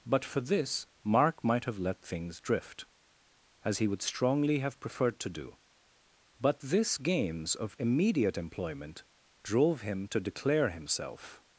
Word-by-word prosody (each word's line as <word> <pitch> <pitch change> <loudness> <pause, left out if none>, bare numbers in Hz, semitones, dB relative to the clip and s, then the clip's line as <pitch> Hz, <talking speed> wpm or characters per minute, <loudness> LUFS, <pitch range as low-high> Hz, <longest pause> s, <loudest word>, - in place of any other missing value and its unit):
But 135 0 +2
for 140 - -2
this, 135 0 0 0.2
Mark 145 +10 +4
might 120 +1 +2
have 120 -5 -5
let 95 0 -3
things 85 -1 -8
drift, - - -3 0.8
as 105 -2 0
he 110 - +2
would 100 -1 -3
strongly 145 +6 +2
have 140 0 -4
preferred 125 -3 -1
to - - -3
do, - - -11 0.8
but 145 +2 +2
this 190 +11 +3
games 95 - 0
of 110 -3 -7
immediate 125 - +2
employment 80 -2 -7 0.4
drove 135 +6 +3
him 100 -1 -5
to 110 - -1
declare 135 +8 +1
himself. 80 -4 -4
120 Hz, 145 wpm, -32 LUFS, 95-140 Hz, 0.8 s, Mark